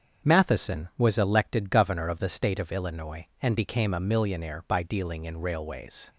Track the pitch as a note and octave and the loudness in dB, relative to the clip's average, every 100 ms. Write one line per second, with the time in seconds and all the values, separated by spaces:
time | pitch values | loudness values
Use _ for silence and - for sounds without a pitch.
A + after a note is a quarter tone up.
0 | _ _ D3 F3 F#3 G#2 - D#2+ E2+ - | _ _ 4 4 4 2 0 -4 -8 0
1 | A#2 A2 G2 G#2+ - A#2 G2+ A#2 G2+ F2 | 2 4 4 2 2 -4 2 4 4 0
2 | E2 E2+ F#2+ - A2 F#2+ F2 F#2+ F2+ E2 | -4 -2 -2 0 0 -2 -4 -4 -4 -6
3 | D#2 D#2 - _ B2+ G#2+ G#2 B2 G#2+ F2 | -8 -10 -14 _ 0 0 0 0 0 0
4 | F#2+ A2+ G#2 F2+ D#2+ D#2 - F#2 E2+ G#2 | 2 2 2 -2 -6 -8 -2 -2 0 -2
5 | F2 E2 D#2+ E2 F2 E2 D#2 C2 - - | -2 -4 -6 -6 -4 -4 -6 -10 -10 -12
6 | - | -12